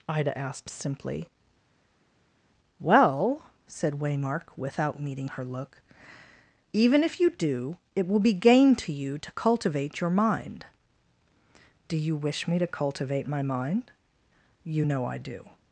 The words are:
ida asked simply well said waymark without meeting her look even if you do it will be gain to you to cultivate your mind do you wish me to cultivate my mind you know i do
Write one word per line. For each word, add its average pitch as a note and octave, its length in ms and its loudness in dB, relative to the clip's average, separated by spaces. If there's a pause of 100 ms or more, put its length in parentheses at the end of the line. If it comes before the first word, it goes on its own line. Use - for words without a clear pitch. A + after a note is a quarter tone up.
ida D3+ 300 -2
asked C3+ 320 -8
simply C#3 600 -6 (1500)
well F#3+ 640 4 (240)
said D3 320 -2
waymark C#3+ 460 -2 (120)
without C#3 420 -4
meeting C3+ 300 -8
her B2+ 160 -10
look B2+ 380 -10 (880)
even A#3+ 300 6
if E4 160 -2
you F4 120 4
do C#3 480 -2 (180)
it F#3 100 0
will G#3 140 2
be A3 120 4
gain B3 440 8
to - 160 -8
you C#3 260 -6
to - 140 -14
cultivate E3 680 -2
your F3 120 -2
mind G3 560 -2 (1200)
do E3 80 -4
you D#3 180 -2
wish D3 320 -4
me E3+ 120 0
to F3 80 0
cultivate C#3 600 -4
my C#3+ 160 -4
mind C#3 480 -4 (720)
you D#3 220 -2
know C3+ 240 0
i B2+ 100 -6
do A#2+ 320 -12 (220)